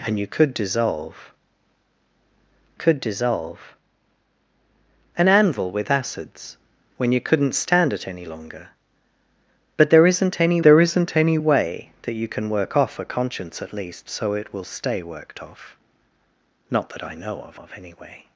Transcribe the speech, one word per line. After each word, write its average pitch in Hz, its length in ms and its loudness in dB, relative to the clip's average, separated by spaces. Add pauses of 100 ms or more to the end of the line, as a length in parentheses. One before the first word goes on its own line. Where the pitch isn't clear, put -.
And 107 140 -2
you 101 80 -2
could 139 300 -6
dissolve 95 760 -6 (1400)
could 151 280 0
dissolve 98 720 -4 (1400)
an 175 100 4
anvil 185 440 4
with 104 200 -4
acids, - 680 -4 (400)
when 123 120 0
you 123 120 2
couldn't 143 320 2
stand 175 400 2
it - 120 -8
any 90 200 -10
longer; 85 420 -14 (1080)
but 151 100 6
there 160 180 8
isn't 180 320 0
any 170 220 2
there 156 200 10
isn't 170 340 2
any 160 240 2
way 120 540 0 (120)
that 117 120 -6
you 110 120 -4
can 107 220 -4
work 104 260 -2
off 139 240 0
a 95 60 -8
conscience 123 560 -6
at 95 100 -10
least 95 380 -10
so 104 240 -4
it 104 180 -6
will 95 140 -8
stay 107 380 -6
worked 80 400 -14
off; - 340 -20 (960)
not 113 180 -2
that - 140 -12
I 80 100 -10
know 85 300 -10
of - 160 -18
of, - 180 -18
anyway. 90 460 -18 (120)